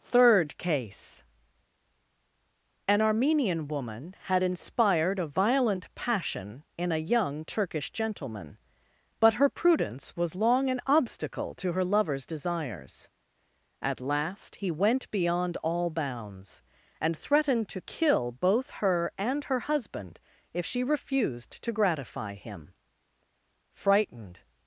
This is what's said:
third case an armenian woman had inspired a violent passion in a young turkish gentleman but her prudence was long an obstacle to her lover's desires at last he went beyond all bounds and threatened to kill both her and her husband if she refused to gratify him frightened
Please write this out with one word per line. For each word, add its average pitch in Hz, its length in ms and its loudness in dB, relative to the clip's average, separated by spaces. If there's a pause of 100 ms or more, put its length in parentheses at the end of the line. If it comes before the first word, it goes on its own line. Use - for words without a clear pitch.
third 226 560 4
case 131 640 -4 (1600)
an 202 160 4
armenian 220 680 2
woman 135 440 -4 (100)
had 185 200 2
inspired 185 760 2
a 170 80 -2
violent 208 680 0
passion 127 720 -4 (100)
in 175 160 -2
a 160 60 0
young 160 480 0
turkish - 460 -2
gentleman 117 680 -6 (640)
but 220 140 6
her 262 120 4
prudence 180 680 0
was 170 180 -2
long 247 340 2
an 254 160 -2
obstacle 220 720 0
to 180 180 -2
her 185 120 0
lover's 180 400 0
desires 147 840 -6 (720)
at 135 200 -2
last 147 560 -4
he 196 120 -2
went 202 420 0
beyond 175 460 0
all 175 320 -2
bounds 120 720 -6 (380)
and 165 160 0
threatened 269 540 0
to 185 120 -8
kill 143 520 0
both 196 380 0
her 175 460 0
and 269 280 -2
her 262 160 -2
husband 214 600 -4 (340)
if 175 120 -2
she 247 160 -2
refused 240 800 -2
to 233 120 -4
gratify 156 600 0
him 92 380 -10 (960)
frightened 123 760 0 (240)